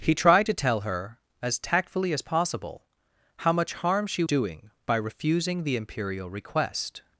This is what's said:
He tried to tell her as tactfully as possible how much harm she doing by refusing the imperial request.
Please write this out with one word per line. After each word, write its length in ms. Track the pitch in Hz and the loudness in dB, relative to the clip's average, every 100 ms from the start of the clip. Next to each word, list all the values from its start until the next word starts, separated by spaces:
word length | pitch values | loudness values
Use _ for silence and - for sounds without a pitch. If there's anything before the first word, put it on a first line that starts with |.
He 140 | - | 2
tried 320 | 160 175 185 214 | 6 8 8 4
to 80 | |
tell 260 | 202 135 110 | 0 0 0
her 380 | 104 90 98 117 _ _ | -2 -4 -6 -14 _ _
as 160 | 123 - | -4 -4
tactfully 560 | - 175 180 185 185 | 0 0 0 -2 -2
as 80 | 143 | -2
possible 640 | - 160 180 104 85 - _ _ _ _ _ - | 0 0 0 -4 -8 -10 _ _ _ _ _ -2
how 120 | 170 | 0
much 220 | 170 170 | 2 -2
harm 320 | - 175 196 208 | -2 0 0 -2
she 180 | - | -2
doing 460 | 165 143 104 78 110 _ | 0 2 0 -6 -18 _
by 120 | - 113 | -2 0
refusing 680 | 110 - 151 170 170 180 | -2 -4 0 0 0 -4
the 140 | 151 123 | -2 -2
imperial 520 | 110 - 101 95 90 | -4 -6 -4 -4 -6
request. 720 | 98 - - 131 - - - _ | -10 -4 -2 -2 -4 -8 -12 _